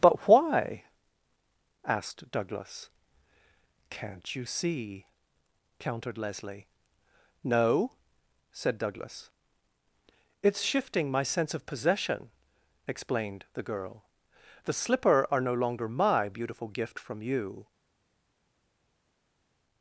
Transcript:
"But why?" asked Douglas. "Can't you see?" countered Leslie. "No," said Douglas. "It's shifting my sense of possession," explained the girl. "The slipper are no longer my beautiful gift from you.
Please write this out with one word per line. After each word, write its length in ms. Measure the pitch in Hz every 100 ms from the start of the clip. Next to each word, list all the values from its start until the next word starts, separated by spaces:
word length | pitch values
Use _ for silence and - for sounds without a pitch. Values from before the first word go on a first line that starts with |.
"But 260 | 175 156 -
why?" 560 | 240 330 170 - 104 - _ _ _ _ _ _ _ _ _
asked 460 | - 107 - - 127
Douglas. 580 | 117 92 104 98 - - _ _ _ _ _ _ _ _ _ _
"Can't 440 | - 107 95 -
you 100 | 135
see?" 640 | 120 - 170 156 107 98 - _ _ _ _ _ _ _
countered 380 | - 117 123 110
Leslie. 520 | 107 101 101 101 - _ _ _ _ _ _ _
"No," 480 | 135 117 117 143 240 _ _ _ _ _ _
said 260 | - - 113
Douglas. 520 | 107 98 - - - _ _ _ _ _ _ _ _ _ _ _
"It's 200 | 202 202
shifting 500 | - 269 - 185 143
my 100 | 131
sense 320 | 135 - 160
of 120 | 147 -
possession," 640 | 131 139 202 - 135 127 _ _ _ _ _ -
explained 560 | 127 - 123 107 98 -
the 80 | -
girl. 400 | 113 104 95 110 _ _ _ _ - -
"The 80 | -
slipper 560 | 143 - 254 208 139 139
are 120 | 135
no 120 | 127
longer 340 | 123 120 117 113
my 420 | 123 208 139 104
beautiful 380 | 104 117 - 113
gift 300 | 101 113 -
from 240 | - 107
you. 440 | 113 135 98 107 104 _ _ _ _ _ _ _ _ _ _ _ _ _ _ _ _ _ _ _ _ _